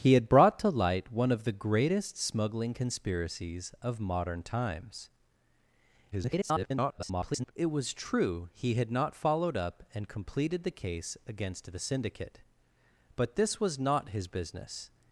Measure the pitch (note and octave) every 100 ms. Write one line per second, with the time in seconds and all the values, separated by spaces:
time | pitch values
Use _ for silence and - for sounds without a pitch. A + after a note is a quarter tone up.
0 | C3 B2+ A2+ C3 F#3+ - G#3 C3+ F2+ F#2+
1 | - A2+ B2+ A#2 A2+ G2+ A2 G#2+ D3 G3
2 | - - - A2+ G#2+ A2+ A#2 A#2+ B2 -
3 | G#2 F2 E2 - E2+ F2 F2+ - A#2+ A2
4 | G2 F2+ F2 F2 - A#2 A#2+ E2 A#2 -
5 | - _ _ _ _ _ _ _ _ _
6 | _ G2+ A#2+ F3 - D#3 - C3+ C#3 -
7 | F2+ F#2 F2+ C3 B2+ - E3+ D3+ B2 -
8 | - B3 C3 E2+ E2+ - B2+ A#2 A2+ B2
9 | D3 - D#3+ D#3 F3 A#2 F2 - - A2
10 | G#2 G#2+ F#2 - D#3 F3 F3 - F#2+ E2+
11 | - - - G#2 G2 F2+ - F2+ - C3+
12 | A2 - - - - _ _ _ _ _
13 | _ - B2 - G#3+ - G3+ C#3 C3 C#3+
14 | - G2+ F#2 F#2+ E2 F#2 G2 - - _
15 | _